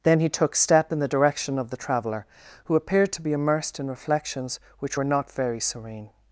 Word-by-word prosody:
Then 165 0 +6
he 160 0 +2
took 155 0 0
step 160 -1 +6
in 160 - -1
the 140 - 0
direction 140 -1 +1
of 125 -3 -5
the 130 - -8
traveller, 115 -5 -3 0.4
who 165 - +1
appeared 195 +4 +3
to 165 - -4
be 155 -2 -2
immersed 150 +1 0
in 140 - -5
reflections 135 -1 -3 0.2
which 140 0 -5
were 140 -1 -1
not 140 0 0
very 120 -4 -3
serene. 110 -2 -5
140 Hz, 210 wpm, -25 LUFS, 130-155 Hz, 0.4 s, Then